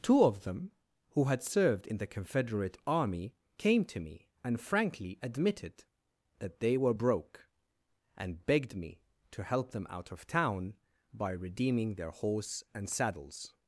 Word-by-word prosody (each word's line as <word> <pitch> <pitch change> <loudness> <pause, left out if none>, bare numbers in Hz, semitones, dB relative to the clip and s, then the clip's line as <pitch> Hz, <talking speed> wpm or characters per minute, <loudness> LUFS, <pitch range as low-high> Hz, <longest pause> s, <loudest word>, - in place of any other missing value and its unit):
Two 255 +1 +9
of 100 -4 +4
them 180 - -7 0.4
who 145 -2 +4
had 130 -2 +1
served 175 - +3
in 110 - -3
the 105 -1 -5
Confederate 100 -2 -2
army 110 - 0 0.2
came 215 -1 +5
to - - -8
me 80 0 -12
and 120 -2 -1
frankly 160 - 0
admitted 160 - -2 0.5
that - - -9
they 115 +3 +4
were 130 -2 +4
broke, 120 +2 0 0.7
and 90 -2 -8
begged 140 -6 +3
me 85 -5 -10 0.3
to - - -8
help 125 +1 -1
them 100 -7 -6
out 90 +1 -10
of 85 -3 -13
town 105 - +1 0.4
by 100 -2 -3
redeeming 110 +5 -1
their 85 -3 -7
horse 105 0 -3
and 100 -3 -7
saddles. - - -3
110 Hz, 155 wpm, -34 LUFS, 95-130 Hz, 0.7 s, Two